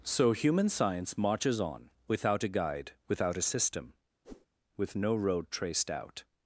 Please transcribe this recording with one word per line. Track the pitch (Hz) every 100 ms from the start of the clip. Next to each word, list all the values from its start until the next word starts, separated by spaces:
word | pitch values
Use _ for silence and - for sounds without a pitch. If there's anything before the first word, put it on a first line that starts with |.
So | - - 123
human | 110 147 175 202
science | - 110 90 92
marches | - 104 107 139 113
on, | 87 62 62 _ -
without | 110 110 104
a | 104
guide, | 95 82 73 67 - _
without | 104 90 90
a |
system, | - 123 - 87 62 - _ _ - - _ _ _ -
with | 98
no | 101 104
road | 113 98 90 80
traced | - 90 80 -
out. | 76 - - - _